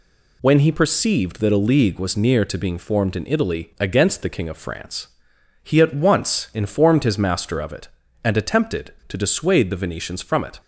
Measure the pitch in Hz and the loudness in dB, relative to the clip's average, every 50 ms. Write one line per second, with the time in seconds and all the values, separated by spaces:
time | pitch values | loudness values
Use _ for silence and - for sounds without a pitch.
0 | _ _ _ _ _ _ _ _ - 131 143 143 143 160 156 - 165 - - - | _ _ _ _ _ _ _ _ 2 4 6 6 4 4 2 2 0 0 0 -2
1 | - 220 208 135 92 85 - - 107 104 104 101 101 110 131 147 123 98 82 - | 0 0 0 0 0 -2 -2 0 2 2 4 4 4 4 4 4 4 2 0 -2
2 | 92 92 - 107 104 123 131 117 98 - - 87 101 92 87 85 - - 107 104 | -6 -4 -2 0 2 2 2 2 2 0 -4 -6 -4 -4 -6 -6 -6 -2 -2 0
3 | 98 95 92 92 80 - 131 110 110 92 85 85 90 - _ _ 104 95 90 127 | 0 0 -4 -6 -4 -4 -2 -2 0 -2 -2 -4 -6 -12 _ _ -6 0 2 2
4 | 156 196 - - - 87 - - 87 80 78 - - - - - - - - - | 2 2 0 -4 -6 -8 -6 -6 -8 -8 -10 -10 -10 -12 -12 -12 -14 -12 -12 -14
5 | - _ _ _ _ _ _ _ _ _ _ _ _ - 151 156 160 160 131 143 | -14 _ _ _ _ _ _ _ _ _ _ _ _ 0 4 4 4 4 2 0
6 | 156 196 185 120 - - - - - - - - 101 - - - 156 165 165 147 | 2 2 2 2 0 -4 -6 -6 -8 -8 -6 -6 -6 -4 2 2 4 4 4 4
7 | - 120 98 104 101 92 87 - - - 85 78 76 76 76 - - - _ _ | 2 0 0 0 0 0 0 -2 -4 -6 -6 -8 -6 -8 -12 -16 -16 -20 _ _
8 | _ _ _ _ - 113 104 107 - - - 226 226 - - 73 - - - _ | _ _ _ _ -4 0 0 0 -2 0 0 0 0 0 -6 -8 -8 -12 -20 _
9 | _ - - 92 104 - - - - 185 196 156 107 90 98 87 95 87 82 80 | _ -12 -6 -4 -4 -4 -4 -2 0 2 2 2 2 0 -2 -4 -4 -6 -6 -8
10 | - - 90 90 - - 160 143 82 - - - _ | -10 -10 -10 -10 -6 -4 -4 -4 -4 -6 -14 -18 _